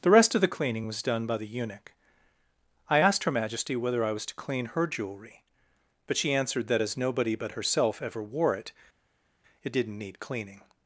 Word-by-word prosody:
The 175 - +4
rest 225 +3 +10
of 225 - +3
the 190 - +7
cleaning 120 -10 -3
was 110 0 -4
done 115 -3 -1
by 115 0 -1
the 110 - -8
eunuch. 110 -3 -8 1.0
I 150 0 +6
asked 195 +5 +6
Her - - +2
Majesty 115 +1 -2
whether 120 -1 0
I 110 - 0
was 110 0 -4
to - - -6
clean 130 -4 -4
her 165 +8 0
jewelry, 105 - -8 0.6
but - - -2
she 140 - +2
answered 130 -3 0
that 115 -3 +3
as 105 -1 -1
nobody 125 -3 0
but - - -7
herself - - +1
ever 110 - -5
wore 105 - +1
it, - - -11 0.9
it - - -6
didn't 115 -5 -1
need 100 -3 -11
cleaning. 100 -6 -8
115 Hz, 200 wpm, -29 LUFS, 110-135 Hz, 1.0 s, rest